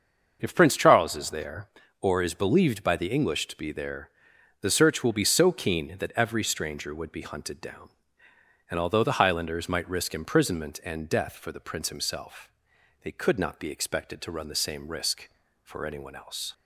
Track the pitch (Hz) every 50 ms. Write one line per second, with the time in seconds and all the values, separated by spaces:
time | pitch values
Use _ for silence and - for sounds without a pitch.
0 | _ _ _ _ _ _ _ _ - - - - 180 143 - - - 160 131 101
1 | 82 76 - 76 71 - - 78 76 76 76 92 - _ _ - - _ _ _
2 | - 98 90 90 90 85 - - 101 95 127 190 190 143 110 - - 90 87 80
3 | 87 90 117 151 135 90 76 - - - - - 78 78 73 73 71 71 69 69
4 | 73 _ _ _ _ _ _ _ _ _ _ _ - 98 - - 156 160 147 -
5 | - 120 101 107 95 - - - 165 185 180 - - 107 90 82 73 71 92 98
6 | 95 - - - 117 110 113 110 101 - - - 87 78 76 71 - 73 76 78
7 | 82 78 - 85 78 - 78 73 - - 73 - - - - - - - _ _
8 | _ _ _ _ - - _ _ _ _ _ _ _ _ 87 85 85 87 107 110
9 | 113 143 131 - 101 95 87 85 85 80 82 85 87 - 90 87 87 - 92 87
10 | - - - 80 80 - - 165 143 - 92 82 78 76 - - - 90 80 80
11 | 78 78 - 113 82 - - - - 82 - 71 _ - - 82 73 - 73 71
12 | - - - 73 - - - - - _ _ _ _ _ _ _ _ _ _ _
13 | _ 80 - - - - - 98 87 76 - _ - 78 71 - - - - 78
14 | - - - 78 - - 82 80 76 76 73 - - - 78 71 69 76 82 82
15 | - - - - - - _ _ _ _ _ _ _ - - - 71 76 73 71
16 | 69 69 69 67 - - - - - - - _ _